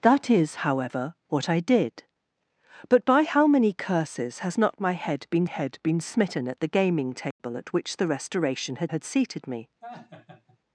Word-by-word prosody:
That 255 +2 +5
is, 165 -9 +4
however, 130 +1 -2
what 145 -4 -1
I 170 -1 +2
did; 240 +8 +1 0.9
but 250 -1 +6
by 270 +3 +6
how 300 -2 +4
many 270 -8 +5
curses 160 - -3
has 180 -2 -5
not 215 -2 +2
my 180 -1 +1
head 145 -8 -5
been 170 +1 +2
head 140 -9 -5
been 160 +1 +1
smitten 165 - -1
at 130 - -8
the 160 -1 -2
gaming 170 -9 +1
table 125 -2 -8
at - - -14
which 175 - -2
the 195 - 0
Restoration 140 -3 -3
had 170 -2 -5
had 160 -2 -6
seated 240 - -2
me! 120 -3 -9
165 Hz, 175 wpm, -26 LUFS, 135-205 Hz, 0.9 s, but